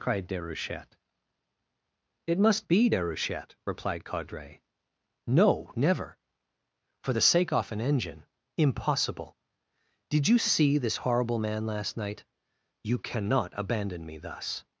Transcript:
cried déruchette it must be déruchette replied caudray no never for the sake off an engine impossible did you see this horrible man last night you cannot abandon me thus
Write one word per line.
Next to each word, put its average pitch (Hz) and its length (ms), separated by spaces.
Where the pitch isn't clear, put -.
cried 98 260
déruchette 85 680
it 170 140
must 208 280
be 214 220
déruchette 87 760
replied 90 400
caudray 78 560
no 131 480
never 135 420
for 127 100
the 113 120
sake 170 280
off 120 220
an 107 80
engine 110 460
impossible 139 800
did 151 180
you 240 80
see 147 400
this 123 220
horrible 120 400
man 107 260
last 107 320
night 107 280
you 113 160
cannot 104 580
abandon 101 480
me 78 140
thus - 480